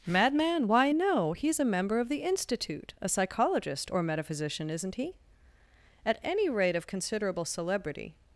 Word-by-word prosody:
"Madman? 270 - +4
Why, 255 +6 +6
no; 320 - +3
he's 305 - 0
a 290 - +2
member 205 +1 +1
of 240 - 0
the 290 +2 -3
Institute; 250 - -3
a 195 - -3
psychologist 190 - 0
or 180 -1 +1
metaphysician, 155 -1 -3
isn't 190 +5 -5
he? 310 +9 -5 0.9
at 225 0 +1
any 370 +1 +1
rate 185 -6 +2
of 170 0 -2
considerable 190 -4 -3
celebrity." 175 -1 -4
205 Hz, 150 wpm, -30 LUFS, 170-290 Hz, 0.9 s, Why